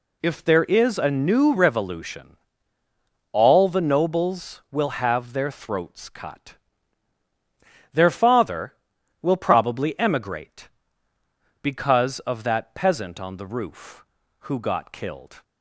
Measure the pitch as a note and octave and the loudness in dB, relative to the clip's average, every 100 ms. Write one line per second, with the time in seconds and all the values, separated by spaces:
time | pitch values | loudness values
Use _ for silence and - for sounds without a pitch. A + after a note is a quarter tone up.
0 | _ _ E3 D3+ - D#3+ - G#3 A#3+ F#3+ | _ _ -6 -2 4 4 4 2 2 0
1 | C#3+ C#3 D3 A#3+ D4 A3 F3 A#2 G2 E2+ | -2 0 0 2 2 4 2 2 -4 -8
2 | - - - _ _ _ _ _ _ _ | -10 -16 -20 _ _ _ _ _ _ _
3 | _ _ _ G#2 A#2 E3 G3 F3+ D#3+ C#3+ | _ _ _ 4 6 6 4 0 0 0
4 | E3 E3 F3+ F#3 - - _ C#3+ C#3+ - | 0 -2 -2 -6 -14 -20 _ -4 -4 -2
5 | B2 A#2+ A#2+ B2+ C#3+ - - G2 E2+ - | 0 0 -2 -6 -6 -8 -6 -6 -6 -16
6 | - - D#2+ - - _ _ _ _ _ | -20 -16 -16 -16 -20 _ _ _ _ _
7 | _ _ _ _ _ _ _ _ _ D3 | _ _ _ _ _ _ _ _ _ 2
8 | E3+ - A#3 B3 G#3+ E2+ G#2 _ _ _ | 2 4 4 4 2 -4 -8 _ _ _
9 | _ _ E3+ F#3 - A#2+ A2+ A#2+ D3+ D3+ | _ _ -2 -2 4 4 2 -4 -6 -2
10 | F3 C#3+ G2 E2 - - - _ _ _ | -2 -2 -4 -12 -12 -20 -20 _ _ _
11 | _ _ _ _ _ _ C#3+ C3 C#3+ B2+ | _ _ _ _ _ _ -8 -4 2 2
12 | B2+ C3+ - A#2 A2+ A2+ - - F#3+ D3 | 2 -4 -8 -6 -2 -4 -4 -2 -2 -2
13 | F#2 E2+ F#2+ F#2 G2 A#2+ F#2 - - - | -8 -10 -10 -10 -8 -8 -8 -12 -20 -20
14 | _ _ _ _ - C3+ G#2+ F2+ - - | _ _ _ _ -8 -6 -4 -4 -8 -12
15 | G2+ C#2 C2 - _ _ | -10 -10 -18 -20 _ _